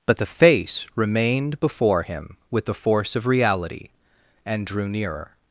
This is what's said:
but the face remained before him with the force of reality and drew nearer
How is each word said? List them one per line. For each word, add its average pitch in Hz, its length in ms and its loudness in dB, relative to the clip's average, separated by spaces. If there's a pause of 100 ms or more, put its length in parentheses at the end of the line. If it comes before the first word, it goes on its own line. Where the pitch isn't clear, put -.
but 113 120 2
the 107 80 -2
face 131 680 4
remained 117 680 0
before 104 440 2
him 80 340 -10 (140)
with 113 160 -2
the 104 100 -4
force 107 400 0
of 117 120 -2
reality 107 640 0 (560)
and 104 220 -4
drew 98 220 -4
nearer 95 420 -6 (200)